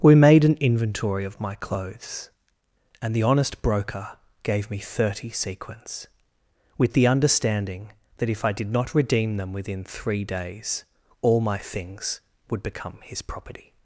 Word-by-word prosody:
We 150 -1 +12
made 150 +1 +10
an 155 0 +6
inventory 110 -6 0
of 95 +1 -10
my 100 -2 -5
clothes, 95 -2 -8 0.7
and 115 0 -2
the 115 - +2
honest 135 +4 +2
broker 100 -4 -2 0.3
gave 105 -1 -2
me 100 - -5
thirty 105 +1 -3
sequins, 95 -4 -7 0.7
with 120 - +2
the 130 -3 +6
understanding 110 -7 +2 0.3
that 120 - -1
if 110 -2 -3
I 115 - +3
did 105 +1 -6
not 125 +5 -1
redeem 115 -7 +2
them 95 -1 -6
within 100 -1 -7
three 100 +1 -4
days 95 +2 -5 0.4
all 115 -1 +5
my 105 -3 -1
things 95 -1 -6 0.3
would - - -4
become - - -9
his - - -8
property. - - -14
110 Hz, 150 wpm, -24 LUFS, 100-120 Hz, 0.7 s, We